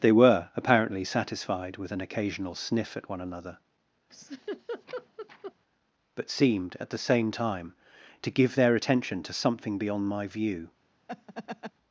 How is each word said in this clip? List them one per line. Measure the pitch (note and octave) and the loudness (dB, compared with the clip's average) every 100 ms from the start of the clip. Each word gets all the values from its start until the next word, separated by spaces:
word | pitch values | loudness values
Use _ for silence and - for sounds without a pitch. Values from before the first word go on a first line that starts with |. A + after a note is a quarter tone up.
They | A2+ | 8
were | G#2+ B2+ F#2+ E2+ - | 8 8 6 0 -6
apparently | - A#2 A2+ F#2+ | 4 4 4 -4
satisfied | F#2 A#2+ G#2 G#2+ - F#2 F#2 F#2 | -4 -4 -4 -8 -6 -6 -6 -10
with | F#2+ | -8
an | G2 | -6
occasional | - - G#2 F#2 F#2 | -6 -4 -4 -4 -8
sniff | E2+ - A2+ G#2+ A2+ | -8 -4 -4 -4 -10
at | - | -10
one | F#2+ | -10
another, | F#2 F2 F2 E2+ _ _ _ _ _ - - C4+ - F4 - A#4+ - B4 _ - G#4+ - G4 _ _ _ _ _ _ | -8 -10 -14 -16 _ _ _ _ _ -20 -18 -14 -12 -12 -12 -14 -12 -14 _ -20 -20 -16 -18 _ _ _ _ _ _
but | - - | -10 -8
seemed | - C3+ G#2 F2+ - | 2 2 4 -4 -10
at | - | -10
the | A2+ | -8
same | - A#2+ A2+ | 0 2 2
time | G#2 A2+ F#2+ F2 _ _ - - _ | -2 -4 -4 -10 _ _ -20 -20 _
to | - | -4
give | - B2+ - | 2 2 6
their | A#2+ | 4
attention | A#2 - B2+ - F#2+ | 4 2 0 0 -8
to | - | -8
something | - C3 A#2 A2+ G2+ | -2 -2 -2 -4 -4
beyond | G#2 G#2 G2+ | -2 -2 -4
my | G2+ G2+ | -4 -6
view. | G#2+ A2 F2+ E2 _ _ _ - A#3+ - - - A#3 A3 _ _ | -4 -4 -4 -10 _ _ _ -16 -16 -14 -16 -14 -14 -14 _ _